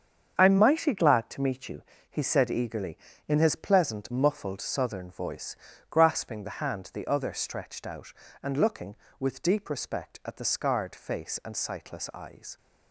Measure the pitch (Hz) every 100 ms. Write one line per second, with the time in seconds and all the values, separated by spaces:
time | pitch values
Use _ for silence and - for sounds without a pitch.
0 | _ _ _ - 190 196 226 320 - 202
1 | 160 120 - - 139 127 - 73 _ _
2 | _ - 143 147 127 92 120 110 92 -
3 | - - - 151 160 - - 196 156 107
4 | - 123 143 - 101 95 - - 127 101
5 | 90 - 87 73 - - - - _ 160
6 | 160 - - 110 95 - 147 101 92 110
7 | - 143 123 - - 113 - - - 80
8 | - - - - 139 135 214 - 95 -
9 | _ _ 131 - 175 208 - 139 - 95
10 | - - - - 120 - 139 123 92 -
11 | - 104 80 - - 107 - 92 - -
12 | - 87 85 - - - _ _ _